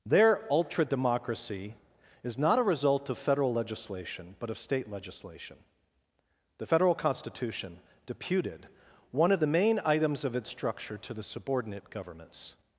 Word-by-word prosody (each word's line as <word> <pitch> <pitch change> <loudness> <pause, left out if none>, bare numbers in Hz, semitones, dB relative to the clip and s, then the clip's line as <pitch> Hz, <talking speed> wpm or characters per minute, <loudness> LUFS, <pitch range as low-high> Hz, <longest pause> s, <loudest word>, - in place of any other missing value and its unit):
Their 220 -7 +6
ultra 160 +1 +3
democracy 120 -6 -2 0.5
is 120 0 -6
not 155 - +5
a - - +5
result 140 - +2
of - - -2
Federal 140 -3 +2
legislation, 100 -5 -6
but 120 - -6
of 110 - -5
State 130 -5 -3
legislation. 95 -3 -11 1.0
The - - -7
Federal 175 +1 +5
Constitution 110 - -4 0.3
deputed - - -3 0.4
one 160 +8 +4
of 195 -4 +4
the 155 - +3
main 205 +8 +4
items 150 -2 +2
of 125 -2 -2
its 125 -3 -4
structure 105 - -5
to - - -10
the 110 - -8
subordinate 110 -4 -5
governments. 80 -4 -12
130 Hz, 140 wpm, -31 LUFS, 110-155 Hz, 1.0 s, Their